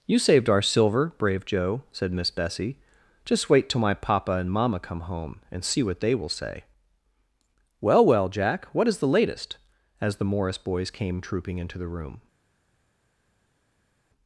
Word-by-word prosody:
"You 230 - +4
saved 230 - +5
our 100 0 +4
silver, 115 +7 +4
brave 95 -4 -1
Joe," 95 +6 -2
said 95 -2 -4
Miss 90 -1 -1
Bessie; 85 -2 -5 0.5
"just 230 -7 0
wait 140 -3 +6
till 125 -4 0
my 100 -2 +2
papa 95 0 -1
and 90 -1 -2
mamma 110 -1 0
come 85 -2 -10
home, 85 -2 -9
and 90 - -8
see - - +1
what - - -4
they - - +2
will - - -6
say. - - -6 1.2
Well - - +7
Well, 95 -3 +4
Jack, 105 - -2
what 225 - +2
is 220 - +1
the 140 -2 +1
latest?" - - 0 0.4
as 105 -1 -2
the 105 - -3
Morris 100 -1 -1
boys 95 0 -4
came 90 -3 -5
trooping 90 -1 -7
into 90 +2 -9
the 90 -1 -8
room. 80 -6 -11
95 Hz, 170 wpm, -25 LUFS, 90-110 Hz, 1.2 s, Well